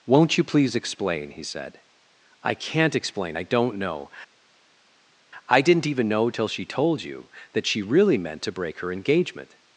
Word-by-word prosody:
"Won't 155 +5 +6
you 170 - +3
please 140 -7 +2
explain?" 75 -9 -3
he - - -15
said. - - -10 0.6
"I - - -1
can't 160 -2 +1
explain: 95 -9 -4
I - - -3
don't 120 -3 0
know. 80 -8 -6 1.4
I 135 - +7
didn't 170 0 +4
even 130 -7 0
know 110 +2 +2
till 110 -3 -3
she 95 - -5
told 160 -2 0
you 70 - -13 0.2
that - - -2
she 110 - +1
really 190 - +4
meant 80 -3 -8
to - - -4
break - - -7
her 90 0 -5
engagement. 140 - -1
120 Hz, 170 wpm, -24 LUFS, 95-150 Hz, 1.4 s, I